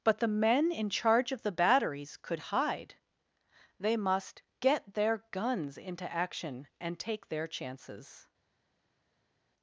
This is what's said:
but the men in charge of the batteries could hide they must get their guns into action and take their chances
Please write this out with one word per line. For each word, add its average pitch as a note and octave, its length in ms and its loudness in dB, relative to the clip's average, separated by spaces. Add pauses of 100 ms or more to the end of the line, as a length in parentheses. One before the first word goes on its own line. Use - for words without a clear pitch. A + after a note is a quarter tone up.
but G#3+ 160 4
the A3+ 80 2
men A3 440 4
in A3 180 -2
charge A#3 440 2
of B3 100 -6
the G#3 100 -2
batteries F3 640 2
could E3 240 -4
hide G#3+ 540 -2 (840)
they A3 180 2
must F#3+ 460 0 (180)
get C4 340 2
their A3 380 0
guns F#3+ 440 -2
into F3+ 360 -8
action D#3 560 -4 (120)
and E3+ 180 -6
take - 300 -6
their D#3 180 -2
chances C3 800 -12 (1400)